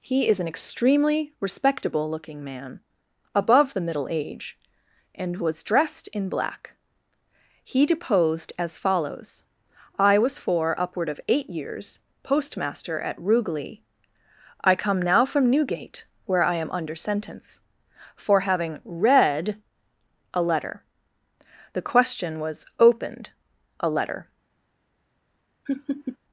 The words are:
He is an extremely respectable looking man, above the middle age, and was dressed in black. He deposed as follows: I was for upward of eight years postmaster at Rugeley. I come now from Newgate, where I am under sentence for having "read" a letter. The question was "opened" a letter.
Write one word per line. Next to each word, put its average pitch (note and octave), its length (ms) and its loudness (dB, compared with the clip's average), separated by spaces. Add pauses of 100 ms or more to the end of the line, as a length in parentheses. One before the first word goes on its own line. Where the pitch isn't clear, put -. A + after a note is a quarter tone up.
He C4 260 0
is G#3 120 4
an E3+ 80 -2
extremely D4 920 0
respectable F#3+ 680 -2
looking D#3 340 -10
man, C3+ 360 -10 (560)
above A#3+ 380 4
the F#3+ 80 -2
middle D#3+ 280 -4
age, D#3 500 -6 (540)
and F3+ 260 -6
was E3 220 -2
dressed - 460 0
in G3 200 -4
black. - 460 -4 (880)
He C4+ 220 2
deposed F3+ 720 0
as E3+ 200 -4
follows: E3+ 680 -2 (560)
I G3+ 180 6
was A#3 220 2
for E3 400 0
upward F3+ 280 -2
of D3+ 200 -6
eight C#4 240 2
years - 480 -8 (240)
postmaster - 760 -4
at - 200 -6
Rugeley. E3+ 640 -2 (800)
I F#3 120 6
come F#3+ 240 -2
now F3+ 240 2
from C4 280 2
Newgate, A#3+ 540 -2 (200)
where F3+ 180 2
I E3+ 120 2
am E3 160 -4
under E3 240 -6
sentence - 640 -6 (560)
for G3+ 240 2
having E3+ 440 -2
"read" F#3 800 2 (720)
a F3+ 80 0
letter. E3+ 420 -2 (920)
The F3+ 100 -4
question F3 560 0
was D#3 260 -8 (140)
"opened" - 540 4 (460)
a E3 100 0
letter. D3+ 420 -4 (2000)